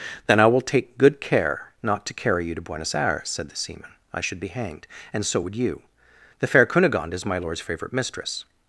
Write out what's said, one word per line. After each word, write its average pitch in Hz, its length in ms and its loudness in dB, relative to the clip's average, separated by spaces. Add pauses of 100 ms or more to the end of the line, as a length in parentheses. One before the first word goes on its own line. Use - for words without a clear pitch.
(260)
"Then 107 120 6
I 107 80 10
will 123 140 6
take - 360 -2
good 139 240 6
care 82 500 0 (120)
not 104 240 -2
to - 60 -8
carry 87 340 0
you 82 80 -6
to - 60 -8
Buenos 82 340 -8
Ayres," 120 340 -2
said 76 200 -6
the - 60 -20
seaman. - 340 -10 (240)
"I 87 80 -6
should 87 180 -6
be 98 80 -8
hanged, 95 400 -10 (260)
and 104 120 -2
so - 140 0
would 92 160 -6
you. 104 260 -2 (580)
The 127 80 0
fair 123 180 8
Cunegonde 95 480 2
is 92 120 -8
my 92 120 -2
lord's 85 240 -4
favourite - 320 -8
mistress." - 520 -6 (220)